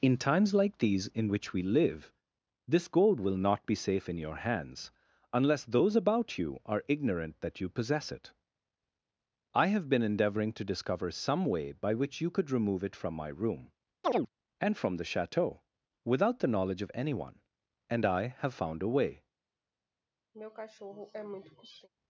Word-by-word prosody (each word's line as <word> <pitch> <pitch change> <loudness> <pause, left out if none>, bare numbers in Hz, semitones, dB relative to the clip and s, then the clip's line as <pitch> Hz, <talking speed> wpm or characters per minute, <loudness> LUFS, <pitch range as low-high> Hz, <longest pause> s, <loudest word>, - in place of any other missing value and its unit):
In 130 -2 +6
times 170 - +4
like 200 0 +3
these 100 -4 +2
in 110 0 -2
which 105 0 -2
we 95 - 0
live, 95 - +2 0.6
this 170 +1 +3
gold 195 +3 +5
will 95 -1 0
not 100 +2 +1
be 110 - +2
safe 95 0 -2
in 85 - -4
your 80 -1 -7
hands 85 - -4 0.4
unless 140 +3 +3
those 125 - +3
about 230 +1 +2
you 75 -7 -4
are 105 -1 -2
ignorant 90 - -1
that - - -7
you 95 - -3
possess 125 - -2
it. - - -13 1.2
I - - +5
have 200 -5 +1
been 130 -3 +4
endeavoring 105 0 +1
to 110 - -8
discover 95 -3 -3
some - - 0
way 70 - -1
by 100 +8 -2
which 140 +4 -2
you 170 +2 -1
could 180 -6 -1
remove 100 -7 +1
it 100 - -4
from 90 - -6
my 75 -1 -7
room, 75 - -4 0.9
and 205 +4 +1
from 90 - -2
the 85 - -5
chateau, - - -1 0.4
without 200 - +2
the - - +2
knowledge 95 -3 0
of 100 - -5
anyone; 135 +3 -4 0.5
and 115 -2 +2
I 95 +7 0
have 140 -3 -3
found 80 0 -5
a - - -1
way. - - +1
110 Hz, 160 wpm, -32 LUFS, 95-145 Hz, 1.2 s, In